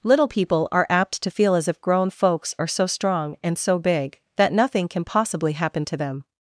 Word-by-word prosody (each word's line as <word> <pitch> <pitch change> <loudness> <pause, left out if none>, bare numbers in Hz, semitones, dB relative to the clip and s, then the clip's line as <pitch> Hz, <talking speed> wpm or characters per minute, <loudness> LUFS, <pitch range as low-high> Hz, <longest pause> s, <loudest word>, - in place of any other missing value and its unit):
Little 275 +6 +5
people 180 - 0
are 180 0 +3
apt 185 +2 +1
to 190 - -2
feel 190 +1 +3
as 165 -1 0
if 170 -1 -3
grown 185 +1 +1
folks 180 -4 0
are 155 - -2
so 185 +4 +1
strong 175 -5 -2
and 170 0 -1
so 185 0 +1
big, 160 -6 -1 0.2
that 200 -2 +4
nothing 215 -4 +1
can 175 -1 -4
possibly 175 -8 0
happen 160 0 -3
to 160 - -5
them. 140 -2 -6
180 Hz, 215 wpm, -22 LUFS, 160-195 Hz, 0.2 s, Little